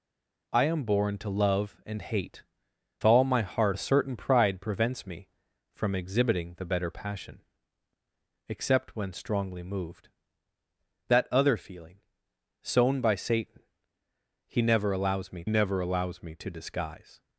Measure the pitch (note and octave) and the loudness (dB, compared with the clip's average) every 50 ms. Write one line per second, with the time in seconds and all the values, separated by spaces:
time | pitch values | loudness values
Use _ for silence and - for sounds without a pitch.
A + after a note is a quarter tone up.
0 | _ _ _ _ _ _ _ _ _ _ - A#2+ C3+ D#3 E3+ D#3+ B2+ G#2+ G#2 G2+ | _ _ _ _ _ _ _ _ _ _ 0 2 2 2 0 -2 0 2 2 2
1 | G#2 G#2 G2+ G2+ - G#2+ G2 G#2 G2+ G2+ G2 G2 G#2 G#2 _ _ _ - A2 G#2 | 2 0 -2 -4 -4 -4 0 2 2 2 2 0 -2 -4 _ _ _ -8 -8 -8
2 | - - A2+ G2+ F2 - - - _ _ _ _ _ _ _ _ _ _ _ _ | -6 -4 -4 -4 -4 -6 -14 -20 _ _ _ _ _ _ _ _ _ _ _ _
3 | - A2 A#2 B2 C3 C3+ C3 A#2+ G#2 F#2 - - A2 G2+ G2 - - - C#3 C#3+ | 4 6 6 6 6 4 2 0 0 -2 0 0 0 2 0 -2 0 2 2 2
4 | - C3+ B2+ - - - C3 B2 A2+ G2+ F#2+ F#2 - A2 G2+ F#2+ A2+ A#2+ C3 - | 2 0 -8 -8 0 2 4 4 4 4 2 -2 -6 -6 -2 0 -2 -2 -2 -8
5 | - F#2 F2 E2 G2+ _ _ _ _ _ _ _ _ _ _ - A2+ G2+ G2 F#2+ | -10 -12 -12 -12 -14 _ _ _ _ _ _ _ _ _ _ -4 -4 -2 -2 -4
6 | F2+ F2+ G2 A2+ B2 B2 G2+ F2+ E2+ F2 F2 - F#2 F2 F#2 F2 F2 E2 - - | -4 -2 0 2 2 2 2 0 -2 -6 -8 -10 -4 -2 -2 -2 -2 -4 -6 -6
7 | - G#2 G#2 G2 - - - - _ _ _ _ _ _ _ _ _ _ _ _ | -6 -6 -6 -6 -10 -16 -18 -20 _ _ _ _ _ _ _ _ _ _ _ _
8 | _ _ _ _ _ _ _ _ _ - A2 - - - C3+ B2+ - - - A2+ | _ _ _ _ _ _ _ _ _ -10 -8 -8 0 0 0 0 0 -4 -6 -6
9 | G#2 F#2+ F#2 - - - G#2+ G2+ G2 F#2+ F#2 F2+ F2 F#2 G2+ G2 F2 D#2+ E2+ _ | -6 -6 -6 -10 -4 -2 -2 -2 -2 -4 -8 -10 -8 -6 -4 -4 -4 -6 -10 _
10 | _ _ _ _ _ _ _ _ _ _ _ _ _ _ _ _ _ _ _ _ | _ _ _ _ _ _ _ _ _ _ _ _ _ _ _ _ _ _ _ _
11 | _ _ A#2+ B2+ - - A#2+ C3 C#3 C#3+ B2 G#2 - - F#2 F2 E2 E2 F#2 _ | _ _ 2 2 2 2 2 4 4 4 2 2 -2 -14 -14 -14 -14 -18 -20 _
12 | _ _ _ _ _ _ _ _ _ _ _ _ _ - - B2+ A#2+ B2+ C#3 C3+ | _ _ _ _ _ _ _ _ _ _ _ _ _ 0 2 4 4 4 2 0
13 | A#2 A2+ G#2 - - - A#2 A2+ A2 _ _ - _ _ _ _ _ _ _ _ | 0 0 0 0 0 -2 -2 -2 -2 _ _ -20 _ _ _ _ _ _ _ _
14 | _ _ _ _ _ _ _ _ _ _ - B2 A#2 A2+ A2+ A2 G2+ G#2 F#2+ F#2 | _ _ _ _ _ _ _ _ _ _ -2 0 2 2 2 2 2 0 0 0
15 | F#2+ F#2+ F#2+ G2 F#2+ - - F2 E2+ G#2+ G#2+ A2 G#2+ F#2+ G2 F#2 F2+ F2 F2+ F2+ | 0 0 0 -2 -4 -8 -10 -8 -4 0 2 2 2 2 0 -2 0 0 -2 -2
16 | F2+ F2+ F2 - - E2 D#2+ _ - - D#2+ E2 - - - F2+ D#2+ D#2 D#2+ - | -2 -4 -6 -8 -12 -14 -12 _ -10 -8 -8 -8 -12 -8 -6 -6 -6 -6 -8 -14
17 | - - - _ _ _ _ | -20 -20 -20 _ _ _ _